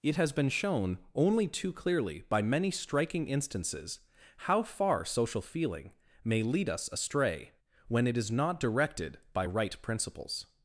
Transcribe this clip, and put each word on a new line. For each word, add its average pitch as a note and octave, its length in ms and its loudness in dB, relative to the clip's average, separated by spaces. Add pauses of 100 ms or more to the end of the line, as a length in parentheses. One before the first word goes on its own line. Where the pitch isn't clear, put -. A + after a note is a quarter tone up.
It D3+ 120 2
has D3+ 180 2
been C#3 160 2
shown G#2+ 520 0 (140)
only G3 360 4
too - 240 -4
clearly G#2+ 480 0
by G#2+ 200 2
many D3+ 300 2
striking D#3+ 560 -2
instances F2+ 760 -4 (360)
how G#3+ 260 2
far G3 400 0
Social A#2 380 0
Feeling G2+ 520 -6 (300)
may A2+ 180 2
lead C3 280 0
us - 200 -4
astray G2+ 640 -2 (380)
when A#2+ 180 4
it A#2+ 100 2
is A2 140 0
not D3+ 300 0
directed A2+ 580 0 (120)
by F#2 120 2
right F#2+ 400 -2
principles. - 680 -6 (160)